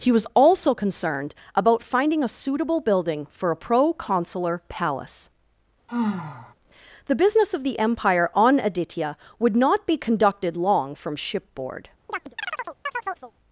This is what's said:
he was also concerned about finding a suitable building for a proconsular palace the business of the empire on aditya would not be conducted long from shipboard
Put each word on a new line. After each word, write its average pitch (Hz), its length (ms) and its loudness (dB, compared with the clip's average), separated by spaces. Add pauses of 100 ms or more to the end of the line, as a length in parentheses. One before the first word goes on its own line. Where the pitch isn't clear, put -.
he 247 100 4
was 226 140 4 (100)
also 311 380 6
concerned 156 640 -4 (200)
about 226 280 4
finding 302 400 0
a 226 60 -2
suitable 294 500 -2
building 165 540 0
for 175 180 -2
a 156 40 0
proconsular 185 1120 -2
palace - 600 -6 (1800)
the 226 100 0
business 415 340 2
of 277 120 -6
the 262 160 -4
empire 208 560 2
on 254 240 4
aditya 165 560 -4 (240)
would 220 160 2
not 285 320 2
be 330 100 0
conducted 196 580 0
long 170 380 0
from 151 220 -8
shipboard - 760 -10 (1600)